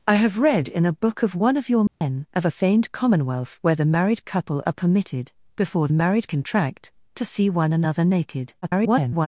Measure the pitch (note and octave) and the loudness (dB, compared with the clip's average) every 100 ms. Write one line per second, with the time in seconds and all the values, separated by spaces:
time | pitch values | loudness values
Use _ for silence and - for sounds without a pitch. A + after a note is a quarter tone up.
0 | - G#3 A3+ G3 D4+ A3 C3 E3+ F3 D#3+ | 2 2 2 2 2 2 0 0 0 0
1 | A3+ - G#3 F3+ A3+ C#4 B3 A#3 G#3 _ | -2 0 -2 0 0 0 0 2 2 _
2 | D3 C3 D3 F3+ E3+ - F#3 G#3+ A3+ - | -4 -4 -4 -2 -2 0 2 2 0 -2
3 | B3 F#3 B2+ B2+ B2+ - E3+ D#3 D3+ E3 | 0 2 0 -4 -8 -2 0 2 2 2
4 | F#3+ A3+ - F#3 - C#3+ - - F3 G3 | 0 -2 -4 -6 -2 -4 -4 -2 0 0
5 | F#3+ B2+ B2 _ - - F#3+ F3 D3 D#3 | -2 -8 -10 _ -16 -6 -2 0 0 2
6 | E3+ G#3+ - D3 C#3 G#3+ C#3 - - _ | 2 0 -2 -6 -2 -2 -2 -6 -20 _
7 | - - A#3 - G3+ F3 D#3+ D#3+ D#3+ D#3 | -18 -6 -4 0 0 2 2 2 0 0
8 | F3 F#3 D#3+ C3+ B2+ _ F3 F#3+ A#3 A3+ | 2 0 -2 -8 -10 _ -4 -2 2 2
9 | B2+ E3 D#3 | 0 -2 -2